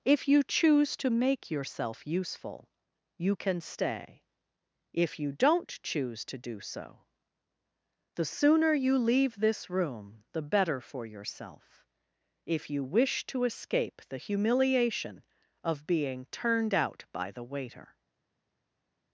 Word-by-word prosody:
If 285 +1 +4
you 285 +1 +8
choose 295 +1 +4
to 260 -2 0
make 255 -1 +1
yourself 140 -4 -5
useful, 180 +3 -5 0.5
you 195 +4 +1
can 185 -2 -2
stay: 160 - -5 0.7
if 170 -2 0
you 145 -2 -2
don't 305 - +4 0.2
choose 125 -7 -3
to 130 - -8
do 120 -4 -9
so, - - -10 1.1
the 165 - -1
sooner 315 - +5
you 265 -2 +3
leave 250 +1 +3
this 220 -1 0
room 115 - -4
the 160 - -3
better 155 -2 +2
for 125 -1 -9
yourself, 105 -2 -12 0.6
if 160 -2 -3
you 145 -1 -2
wish 220 - +2
to 255 -2 -2
escape 365 - -1
the - - -7
humiliation 240 +4 +1 0.4
of 155 -3 -2
being 140 -6 -1
turned 230 -2 +1
out 185 - +1
by 90 +2 -5
the 120 - -10
waiter." 130 0 -9
185 Hz, 130 wpm, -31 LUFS, -, 1.1 s, you